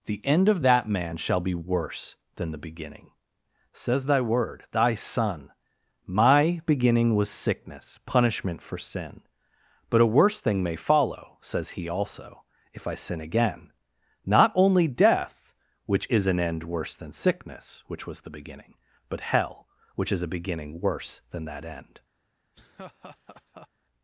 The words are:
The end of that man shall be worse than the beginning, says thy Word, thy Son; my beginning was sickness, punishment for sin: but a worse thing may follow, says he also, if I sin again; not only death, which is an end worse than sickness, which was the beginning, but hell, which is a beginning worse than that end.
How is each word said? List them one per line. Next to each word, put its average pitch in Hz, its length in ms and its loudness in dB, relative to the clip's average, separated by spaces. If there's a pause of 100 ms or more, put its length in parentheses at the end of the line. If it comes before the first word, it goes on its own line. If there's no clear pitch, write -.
The 104 180 -4
end 175 260 4
of 185 140 0
that 123 260 4
man 87 300 -2
shall 95 220 0
be 90 140 -2
worse 85 600 -4 (200)
than 82 160 -4
the 78 60 -8
beginning, 78 540 -12 (600)
says 131 320 -2
thy 139 160 2
Word, 110 500 -2
thy 117 240 2
Son; 104 540 -2 (560)
my 143 600 4
beginning 117 500 4
was 104 140 2
sickness, - 760 -6
punishment 113 560 0
for - 160 -10
sin: - 460 -8 (680)
but 113 100 4
a 117 60 8
worse 151 340 4
thing 98 240 0
may 85 140 -2
follow, 139 640 0
says - 300 -4
he 85 180 -6
also, - 560 -6 (280)
if - 140 -10
I 82 80 -4
sin 85 240 -4
again; 95 540 -2 (520)
not 107 300 6
only 185 320 6
death, 147 680 0 (320)
which 98 240 0
is 101 180 2
an 90 120 2
end 82 240 -2
worse 82 320 -6
than 76 160 -12
sickness, - 760 -4
which - 200 -10
was 80 140 -12
the - 80 -14
beginning, 76 460 -16 (340)
but - 100 -4
hell, - 480 -2 (280)
which 98 180 -2
is 87 100 -2
a 82 40 -4
beginning 82 520 -6
worse 92 400 -4 (120)
than 80 120 -6
that 76 220 -10
end. 71 340 -14 (2000)